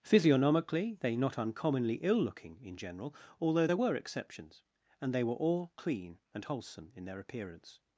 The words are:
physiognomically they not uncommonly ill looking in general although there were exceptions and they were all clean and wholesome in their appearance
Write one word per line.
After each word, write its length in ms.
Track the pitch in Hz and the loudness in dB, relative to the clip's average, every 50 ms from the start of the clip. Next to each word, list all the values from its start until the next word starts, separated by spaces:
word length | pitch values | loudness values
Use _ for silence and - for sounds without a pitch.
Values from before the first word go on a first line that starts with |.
| _ | _
physiognomically 960 | - 220 214 160 160 139 131 135 147 156 165 165 - 160 160 202 233 220 - | 6 6 8 8 8 6 8 6 6 4 2 2 0 -2 -2 -2 -2 -4 -2
they 160 | - 120 117 | -2 0 0
not 220 | 117 135 131 - | 2 0 0 0
uncommonly 600 | - 113 110 113 - - 160 135 131 120 113 113 - | -2 -4 -4 -4 -2 0 0 2 2 0 0 -2 -2
ill 200 | 151 180 226 233 | 0 0 2 2
looking 380 | 160 101 - - - 82 82 107 | 0 -2 -4 -8 -16 -18 -18 -16
in 140 | 127 98 90 | -14 -14 -12
general 380 | 87 - 90 90 90 110 147 - - - - - _ | -10 -10 -10 -10 -8 -10 -10 -10 -14 -20 -20 -8 _
although 280 | 165 160 160 165 165 | 0 2 4 4 4
there 120 | 160 175 | 4 2
were 200 | 190 247 240 151 | 2 2 0 0
exceptions 680 | - - - - 135 - _ - - 82 78 - - _ _ _ _ _ _ _ _ | -2 -4 -6 -8 -8 -8 _ -14 -16 -16 -16 -20 -20 _ _ _ _ _ _ _ _
and 120 | 143 131 | -4 -2
they 120 | 123 127 120 | 0 0 0
were 100 | 117 117 | 0 0
all 380 | - 156 165 170 175 175 170 _ | 0 0 0 0 0 -4 -8 _
clean 420 | - - 180 135 98 90 87 85 _ _ _ _ | -6 -4 -4 -4 -4 -6 -12 -14 _ _ _ _
and 100 | 107 | -10
wholesome 500 | - - 147 120 107 - - - 80 87 _ | -6 -6 -6 -8 -8 -12 -14 -16 -16 -16 _
in 100 | 92 92 | -12 -10
their 160 | 95 92 98 | -10 -10 -10
appearance 600 | 95 - - 117 101 92 82 82 _ - - _ _ _ _ | -12 -10 -10 -10 -10 -10 -12 -16 _ -20 -20 _ _ _ _